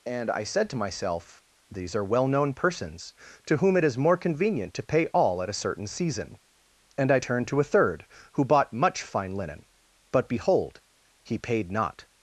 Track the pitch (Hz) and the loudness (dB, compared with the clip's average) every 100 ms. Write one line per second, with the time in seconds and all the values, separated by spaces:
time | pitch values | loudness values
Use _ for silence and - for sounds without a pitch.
0 | 120 123 110 - 107 185 214 123 101 - | -6 -4 -2 -4 -2 -2 -2 -2 -4 -4
1 | 98 85 - - _ _ _ 95 90 110 | -4 -4 -8 -20 _ _ _ -10 -4 -4
2 | 98 120 135 139 143 135 180 175 85 80 | 0 2 2 2 0 0 0 0 -10 -12
3 | - _ - - - 156 190 185 156 120 | -18 _ -20 -20 -2 2 4 4 2 2
4 | 151 180 180 147 208 160 90 - - 156 | 2 2 0 0 0 -2 -4 -8 0 0
5 | 160 180 120 90 92 101 98 80 101 - | 2 2 2 2 -4 -4 -4 -4 -8 -4
6 | 175 110 76 - _ _ _ _ _ - | -4 -4 -8 -14 _ _ _ _ _ -2
7 | 135 131 - 123 120 143 143 214 117 82 | 4 4 2 -2 0 0 4 4 4 0
8 | - - - - 131 147 - 113 175 - | -12 -20 -8 -2 4 4 2 0 0 -2
9 | - 107 95 98 85 71 _ _ _ _ | -6 -6 -4 -6 -8 -10 _ _ _ _
10 | _ 131 120 120 - 165 80 - _ _ | _ 0 0 -2 2 2 2 -12 _ _
11 | _ _ - 113 - 113 90 95 82 - | _ _ -6 -6 -2 -2 0 -2 -2 -6
12 | - _ | -20 _